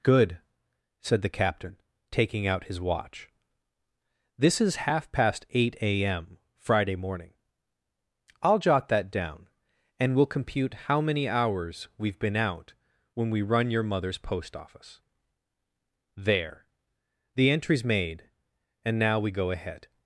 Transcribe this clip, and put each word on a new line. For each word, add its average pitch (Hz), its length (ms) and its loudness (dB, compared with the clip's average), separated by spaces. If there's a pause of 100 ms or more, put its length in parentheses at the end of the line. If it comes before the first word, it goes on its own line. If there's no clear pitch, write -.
"Good," 117 360 4 (600)
said 110 220 0
the 95 80 -2
captain, - 500 -4 (300)
taking 104 380 -2
out 95 180 0
his 90 160 -8
watch. 87 480 -6 (1040)
"This 151 240 2
is - 280 0
half 151 240 -2
past - 400 0
eight 120 280 2
A 101 240 0
M, 90 360 -4 (160)
Friday 104 400 0
morning. 90 380 -8 (1080)
I'll 202 160 4
jot 156 320 2
that 98 220 0
down, 85 360 -6 (520)
and 131 160 2
we'll 139 100 6
compute - 640 -4
how 147 120 2
many 147 280 -2
hours 98 580 -2 (120)
we've 107 180 -4
been 104 180 -2
out 101 380 -4 (400)
when 117 160 -2
we 107 140 0
run 117 260 2
your 113 140 0
mother's 92 340 -4
post - 380 -6
office. - 460 -18 (1120)
There! 98 500 -2 (720)
The 131 160 4
entry's 131 320 0
made, 92 460 -2 (540)
and 113 140 0
now 110 220 2
we 107 100 -2
go 95 220 -2
ahead." 85 360 -10 (180)